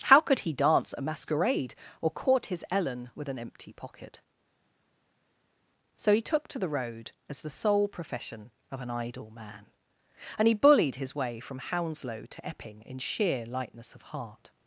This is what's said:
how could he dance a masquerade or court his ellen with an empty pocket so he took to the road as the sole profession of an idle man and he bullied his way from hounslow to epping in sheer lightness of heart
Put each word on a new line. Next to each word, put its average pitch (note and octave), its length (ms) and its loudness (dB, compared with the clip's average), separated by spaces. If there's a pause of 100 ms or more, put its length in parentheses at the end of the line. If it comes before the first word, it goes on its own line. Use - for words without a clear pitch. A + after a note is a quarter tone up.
how C#4 160 10
could D4 200 2
he E3 140 -4
dance C#3+ 440 4
a - 40 -6
masquerade D3+ 720 0 (260)
or D#3+ 80 2
court - 380 0
his F3 240 -4
ellen B2+ 440 -2
with C#3+ 140 -6
an C3 100 -6
empty A#2 320 -10
pocket - 500 -14 (1700)
so - 160 4
he A3 80 4
took - 280 -2
to - 100 -6
the F#3+ 100 -2
road A#2 440 -6 (160)
as C#3+ 120 -8
the D#3 100 -6
sole G#3 380 2
profession A#2+ 640 -8 (200)
of C3 100 -6
an B2 100 -6
idle A#2+ 400 -6
man G#2+ 360 -14 (720)
and A3+ 100 6
he A#3 60 6
bullied G#3+ 420 6
his C3 180 -4
way B2 260 -4
from C3 180 -10
hounslow C3 720 -4
to - 160 -12
epping G#2+ 360 -12
in C3 160 -10
sheer C3+ 480 -2
lightness A#2+ 480 -6
of - 80 -18
heart A#2 480 -10 (160)